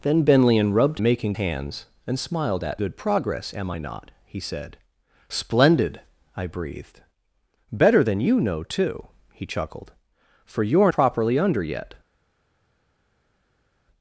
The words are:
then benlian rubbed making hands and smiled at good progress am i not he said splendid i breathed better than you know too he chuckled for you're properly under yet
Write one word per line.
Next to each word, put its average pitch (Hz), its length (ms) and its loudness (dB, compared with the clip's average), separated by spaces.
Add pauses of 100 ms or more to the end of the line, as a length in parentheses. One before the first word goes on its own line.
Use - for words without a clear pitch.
then 151 240 2
benlian 120 480 6
rubbed 139 280 2
making 110 320 0
hands 78 540 -6 (220)
and 127 120 -4
smiled 123 440 -4
at 80 180 -6
good 101 200 -6
progress 170 580 -4
am 95 160 -6
i 87 80 -6
not 62 340 -12 (140)
he 101 160 -10
said 71 340 -10 (540)
splendid 120 720 2 (340)
i 92 120 -6
breathed 80 540 -10 (720)
better 156 320 4
than 101 160 0
you 208 220 0
know 85 200 -2
too - 460 -6 (240)
he - 140 -12
chuckled - 480 -10 (500)
for - 200 -4
you're 170 280 4
properly 123 480 0
under 156 240 0
yet 71 320 -8 (2000)